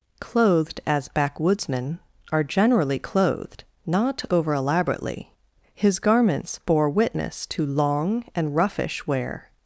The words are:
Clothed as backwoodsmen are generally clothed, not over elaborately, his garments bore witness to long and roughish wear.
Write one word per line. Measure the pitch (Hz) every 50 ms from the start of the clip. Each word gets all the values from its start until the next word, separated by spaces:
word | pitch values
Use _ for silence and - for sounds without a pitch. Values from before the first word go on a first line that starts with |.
| _ _ _ _
Clothed | - - - 233 233 208 180 160 156 - - - -
as | - 151 143 135 -
backwoodsmen | _ 151 143 143 - - 156 175 202 214 - - 135 127 123 139 165 - _ _ _ _ _ -
are | - 156 151
generally | 139 - 196 208 240 254 202 151 135 139 -
clothed, | - - - 190 190 151 - - - - - - - _ _ _ _
not | - 165 196 226 269 269 - - -
over | 180 175 160 160 147
elaborately, | 139 131 139 156 175 175 151 - - - - - - - _ _ _ _ _ _ _ _ _ _
his | - - 208 185 -
garments | - 214 220 240 240 202 147 127 - - - - _
bore | - 165 151 151 147
witness | 147 202 226 - - 160 156 - - - -
to | _ - - 156
long | 139 139 147 147 143 147 147 156 185 220 240 233 - _
and | 175 160 151 143
roughish | 156 180 208 - - 131 151 - - -
wear. | - 139 131 123 127 - - - _ _ _ _